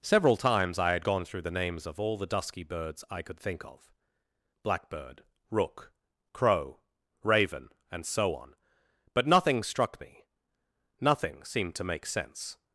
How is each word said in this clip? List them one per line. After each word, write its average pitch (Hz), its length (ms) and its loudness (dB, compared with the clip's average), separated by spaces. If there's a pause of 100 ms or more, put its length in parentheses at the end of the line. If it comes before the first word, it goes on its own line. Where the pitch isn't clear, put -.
Several 165 320 6
times 98 440 2
I 87 140 4
had 87 120 -2
gone 98 220 0
through 95 160 -8
the 85 180 -4
names 87 260 -4
of 80 140 -10
all 107 180 -2
the 98 100 -6
'dusky 95 360 -4
birds' 80 480 -8
I 90 100 -8
could - 180 -12
think 90 260 -6
of - 260 -20 (720)
blackbird, 76 600 -4 (260)
rook, - 420 -2 (420)
crow, 85 480 2 (420)
raven, 101 460 2 (200)
and 85 160 -10
so 95 300 0
on, 65 200 -18 (580)
but 127 120 2
nothing 147 380 4
struck - 380 -2
me, - 240 -20 (760)
nothing 87 440 0
seemed 92 320 -4
to 95 80 -6
make 87 220 -4
sense. - 520 -8 (160)